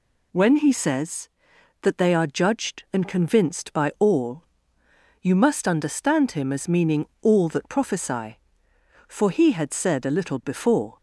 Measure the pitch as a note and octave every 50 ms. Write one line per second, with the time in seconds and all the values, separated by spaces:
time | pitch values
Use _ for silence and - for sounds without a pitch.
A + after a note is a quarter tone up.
0 | _ _ _ _ _ _ - F3+ F#3+ A3+ C#4+ D4+ D4+ D4 B3+ - - E3+ C3 C3
1 | D#3 - - - - _ _ _ _ _ _ _ _ _ _ _ - G3 - -
2 | F3+ F3 F3 E3 E3 D3 - - F3 G3 A#3 - - - - - - _ - F#3+
3 | F3+ - - F3+ F3 D3 - A3 F#3 C#3+ - - - - _ D#3+ D3 D3 - _
4 | A3+ G#3+ F#3+ C#3 A#2+ A#2+ B2+ E3 _ _ _ _ _ _ _ _ _ _ _ _
5 | _ _ _ _ - F3+ F#3 F#3 A#3+ D4 C#4+ - - G3 E3+ D3+ D3+ D3+ - -
6 | - C#4 D#4 D#4+ C#4+ B3 - D#3 C3+ C3+ C#3 C#3 - - E3+ F3 E3+ D#3+ D#3 D3
7 | D3+ _ _ _ - A3 G#3+ G3+ F3 D#3+ - D3 - _ - F#3 F3+ - G#3 F3+
8 | - - C3 A#2+ A2 G#2+ A2 _ _ _ _ _ _ _ _ _ _ _ _ _
9 | _ _ - - G#3+ G3 E3+ - E4+ D#4+ A3+ D#3+ D3+ C3+ - - - G3 D#3 C3
10 | - C3+ C#3+ F#3+ F3+ - D3 C3 _ C#3+ B2+ - - A#3 A3+ D3+ G#2+ G#2+ - _